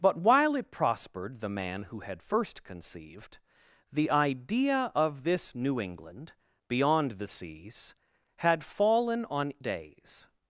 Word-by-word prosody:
But 190 -1 +5
while 270 - +6
it 260 - -4
prospered 110 0 -3
the 105 -2 -5
man 95 -1 -5
who 110 +2 -12
had 95 -3 -11
first 220 +1 -2
conceived 85 -3 -15 0.6
the 150 +1 +1
idea 220 - +2
of 150 -3 +1
this 175 +2 -1
New 130 +1 -1
England 90 -6 -10 0.3
beyond 140 +3 +3
the 105 -1 -8
seas 80 -5 -11 0.4
had 165 -2 +3
fallen 230 - +2
on 145 -5 -3
days. 80 - -9
140 Hz, 130 wpm, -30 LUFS, -, 0.6 s, while